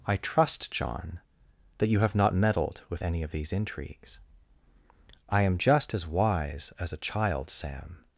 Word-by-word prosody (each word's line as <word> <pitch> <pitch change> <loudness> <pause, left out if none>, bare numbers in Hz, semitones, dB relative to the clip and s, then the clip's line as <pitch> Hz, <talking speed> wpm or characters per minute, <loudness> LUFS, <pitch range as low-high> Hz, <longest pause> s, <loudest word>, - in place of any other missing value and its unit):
I 100 -1 +2
trust, 160 +10 +2
John, 90 - -5 0.6
that 105 - +2
you 110 -2 +3
have 110 0 +2
not 100 -1 +4
meddled 105 +3 +1
with 85 0 -7
any 85 -2 -2
of 75 -1 -6
these 75 0 -5
intrigues." 105 +3 -7 1.1
"I 100 - +4
am 95 -2 +2
just 135 +9 +4
as 95 -7 -2
wise 80 -5 0
as 85 -2 -4
a 75 - -10
child, 100 -11 -1
Sam." 70 -1 -4
95 Hz, 160 wpm, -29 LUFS, 80-105 Hz, 1.1 s, not